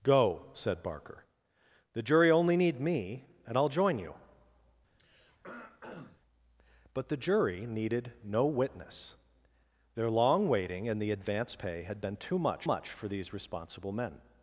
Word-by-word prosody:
"Go," 135 -1 +5
said - - -3
Barker. - - -10 0.7
"The 115 - -4
jury 160 +8 +7
only 170 +2 +6
need 170 -6 +3
me, 135 - -2 0.2
and 115 - -8
I'll 140 +3 +5
join 180 -1 +3
you." 85 -5 -11 2.8
But 130 0 -5
the 150 - -2
jury 125 - +1
needed 120 +2 -3
no 105 +6 +2
witness. 135 -3 -2 0.8
Their 115 0 0
long 120 - +5
waiting 90 +4 0
and 105 -1 -2
the 105 0 0
advance 105 +1 -3
pay 85 -3 -7
had 105 +3 -9
been 100 0 -5
too 185 - -2
much 145 -5 -1
much - - -1
for 105 - -9
these 95 -2 -7
responsible 100 0 -8
men. 120 +2 -5
115 Hz, 140 wpm, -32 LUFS, 105-145 Hz, 2.8 s, jury